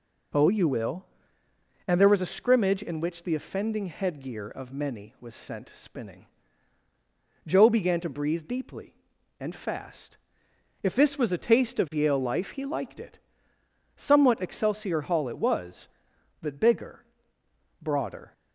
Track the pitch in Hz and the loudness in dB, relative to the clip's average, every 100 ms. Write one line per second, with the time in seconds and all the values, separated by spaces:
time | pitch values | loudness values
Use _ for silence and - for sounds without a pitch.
0 | _ _ _ 147 151 214 165 123 113 175 | _ _ _ 4 4 4 2 2 -2 -4
1 | - _ _ _ _ _ _ _ - 175 | -12 _ _ _ _ _ _ _ -2 4
2 | 202 196 180 - - 254 196 196 - 160 | 6 6 2 -4 2 4 4 0 -2 -4
3 | 170 - - 156 - 190 220 214 190 - | -4 -4 -4 -4 -2 -4 -2 -2 -6 -4
4 | 190 147 131 110 104 - 123 139 147 113 | -4 -4 -8 -6 -8 -8 -8 -4 -4 -4
5 | 107 _ 120 - - 113 - - - 147 | -12 _ -14 -12 -10 -10 -10 -18 -14 -12
6 | 107 92 95 _ _ _ _ _ _ _ | -12 -14 -20 _ _ _ _ _ _ _
7 | _ _ _ _ 156 185 220 214 175 175 | _ _ _ _ 0 6 6 6 0 -2
8 | 170 139 147 165 151 254 254 123 85 _ | -4 -4 -2 -4 -4 -8 -8 -14 -14 _
9 | _ _ _ _ 139 - - 139 80 - | _ _ _ _ -10 -6 -6 -6 -10 -18
10 | - - _ _ _ _ _ _ 190 - | -20 -20 _ _ _ _ _ _ -2 4
11 | 294 - 226 180 - 247 247 - 165 156 | 2 4 0 0 4 4 4 0 -2 2
12 | 151 139 127 135 196 - 269 262 277 - | 2 2 0 -2 -4 -8 -6 -4 -6 -12
13 | 92 - _ _ _ _ _ _ _ - | -16 -16 _ _ _ _ _ _ _ -16
14 | - 294 269 226 185 - 214 208 202 165 | 2 6 6 2 -4 -2 -2 -2 -2 -4
15 | 139 165 135 131 226 104 90 - - _ | 0 -2 -2 -2 -2 -2 -4 -14 -20 _
16 | _ _ _ _ 156 139 226 214 92 - | _ _ _ _ -8 2 2 2 -6 -16
17 | _ _ _ _ _ _ _ _ 151 143 | _ _ _ _ _ _ _ _ -2 -2
18 | 107 87 - _ _ | -2 -8 -16 _ _